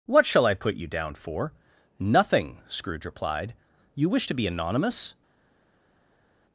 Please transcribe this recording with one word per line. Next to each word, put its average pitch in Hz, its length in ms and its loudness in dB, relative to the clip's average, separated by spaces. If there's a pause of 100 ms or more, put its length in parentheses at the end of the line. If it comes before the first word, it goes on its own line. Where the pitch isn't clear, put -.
What 294 180 6
shall 139 200 4
I 104 100 4
put 107 180 -2
you 85 140 -8
down 78 260 -4
for?" 92 400 -6 (460)
"Nothing!" 107 680 2
Scrooge - 380 -8
replied. 82 480 -6 (400)
"You 147 160 0
wish 254 180 0
to 175 80 -4
be 120 120 -2
anonymous?" 90 720 -2 (1400)